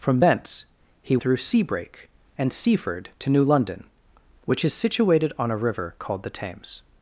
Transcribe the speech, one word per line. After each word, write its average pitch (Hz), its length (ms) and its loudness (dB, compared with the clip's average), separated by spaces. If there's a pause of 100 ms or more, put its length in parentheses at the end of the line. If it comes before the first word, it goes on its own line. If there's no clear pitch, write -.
From 131 200 2
thence - 460 2 (380)
he 131 160 2
through 127 180 2
Seabrake 117 720 -2 (260)
and 131 160 -2
Seaford 98 580 -2 (100)
to - 100 -4
New 139 140 6
London, 127 400 2 (640)
which - 200 0
is 151 80 0
situated 170 640 2
on 120 140 -2
a 110 40 0
river 104 440 -4
called 98 240 -6
the 101 80 -8
Thames. - 500 -8 (200)